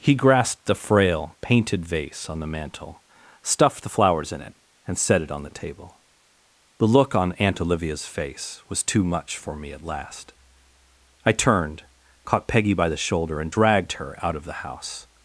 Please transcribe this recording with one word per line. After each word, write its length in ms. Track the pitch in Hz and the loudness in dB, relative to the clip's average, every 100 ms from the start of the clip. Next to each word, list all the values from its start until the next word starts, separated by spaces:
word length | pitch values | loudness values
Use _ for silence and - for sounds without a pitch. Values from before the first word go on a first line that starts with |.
He 120 | - | 4
grasped 500 | 139 131 131 117 - | 4 6 6 2 -2
the 80 | - | -2
frail, 640 | 98 - 104 95 80 76 - | -2 4 4 6 2 -6 -12
painted 440 | - 120 110 101 | 2 2 2 -4
vase 420 | 82 82 69 - - | -4 -6 -6 -12 -10
on 120 | 80 | -8
the 80 | 78 | -6
mantel, 560 | 78 76 - 76 80 _ _ - _ | -8 -10 -12 -16 -18 _ _ -20 _
stuffed 400 | - - 147 - | -6 2 2 2
the 40 | - | -6
flowers 440 | - 98 80 76 | 2 4 4 -2
in 100 | 76 | -10
it, 140 | - _ _ _ - | -12 _ _ _ -8
and 100 | 87 | -6
set 240 | - 95 | 2 2
it 80 | 76 | 0
on 140 | 73 | -8
the 80 | 71 | -10
table. 480 | - 85 - - _ _ _ _ _ _ _ _ _ | -12 -12 -12 -20 _ _ _ _ _ _ _ _ _
The 100 | 110 | 4
look 300 | 127 131 104 | 4 4 0
on 160 | 90 | 0
Aunt 280 | - 101 90 | 0 0 0
Olivia's 460 | 85 85 82 76 - | -2 0 -2 -6 -8
face 560 | - 71 67 - - _ | -8 -8 -10 -14 -16 _
was 160 | - | -6
too 180 | - 110 | -2 0
much 340 | 90 87 - - | 0 -2 -6 -12
for 200 | - 76 | -10 -12
me 160 | 73 | -12
at 100 | 69 | -12
last. 520 | 80 73 69 - - _ _ _ _ _ _ _ _ _ | -10 -10 -10 -16 -20 _ _ _ _ _ _ _ _ _
I 80 | 117 | 0
turned, 500 | 113 131 101 78 78 - _ _ _ | 4 4 4 0 -8 -18 _ _ _
caught 240 | - 107 - | -2 -2 2
Peggy 260 | 117 104 | 2 2
by 140 | 90 85 | 2 0
the 80 | |
shoulder 460 | 76 - 90 82 76 | 0 -2 -2 -2 -4
and 100 | 78 | -4
dragged 460 | 107 110 101 85 | 2 4 4 0
her 240 | - 69 - | -8 -10 -6
out 140 | - 78 | -6 -6
of 80 | |
the 160 | 80 - 73 | -8 -12 -12
house. 400 | 64 - - - _ | -12 -14 -16 -18 _